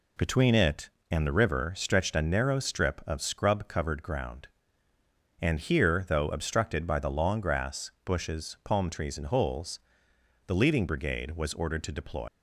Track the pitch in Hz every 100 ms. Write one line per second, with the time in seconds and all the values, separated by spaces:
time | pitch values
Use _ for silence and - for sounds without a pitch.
0 | _ - - 127 127 113 82 73 - _
1 | _ 82 73 78 113 65 78 95 - 98
2 | - 80 78 92 131 135 - - 73 -
3 | - 73 - - 101 104 101 - 80 71
4 | - 73 62 62 - _ _ _ _ _
5 | _ _ _ _ 85 80 - 170 90 85
6 | 90 76 76 78 - 117 107 80 85 76
7 | 71 69 87 107 90 69 65 - - _
8 | - 87 - 80 - - - 104 87 -
9 | 76 76 73 127 80 65 85 - _ _
10 | _ _ _ _ - 92 139 151 82 76
11 | 71 60 64 82 78 - 82 78 - 73
12 | - 67 53 _